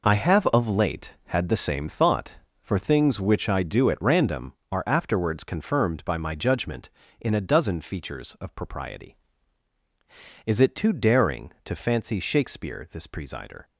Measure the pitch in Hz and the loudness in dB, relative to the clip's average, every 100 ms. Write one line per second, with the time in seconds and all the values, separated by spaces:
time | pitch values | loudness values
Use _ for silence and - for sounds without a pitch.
0 | 107 104 160 202 - 120 117 101 95 - | 4 2 4 4 6 4 4 2 2 0
1 | - - - 87 87 110 - 69 73 - | -14 -20 -2 -2 0 -2 0 -4 -4 2
2 | 165 62 - - _ _ _ 98 - 151 | 2 2 -4 -20 _ _ _ -2 2 4
3 | 147 110 98 107 - 95 87 110 127 73 | 4 2 2 2 2 0 0 2 2 2
4 | 101 170 131 69 64 _ _ 95 - 147 | 2 2 2 -2 -8 _ _ -6 -2 -2
5 | - 101 87 80 - 87 - 143 98 80 | 0 -2 -2 -4 -6 -8 -4 0 0 -2
6 | - 82 80 78 120 127 - 64 - _ | -4 -4 -4 -4 -2 -2 -4 -10 -14 _
7 | _ _ 113 107 92 151 120 87 - 92 | _ _ -2 0 2 2 2 -4 -4 -8
8 | - 69 60 - 92 - 87 73 64 50 | -8 -12 -12 -12 -14 -10 -10 -8 -10 -12
9 | 50 _ _ _ _ _ _ _ _ _ | -16 _ _ _ _ _ _ _ _ _
10 | _ - - - - 107 131 - 220 160 | _ -20 -20 -10 -2 4 4 4 0 2
11 | 110 127 90 60 57 _ - 87 - 120 | 4 4 4 0 -12 _ -8 -4 0 0
12 | - 101 - 147 131 - 71 53 - 80 | 0 -4 0 0 0 -6 -8 -10 -12 -12
13 | - - 69 55 50 50 - | -10 -10 -10 -12 -12 -18 -20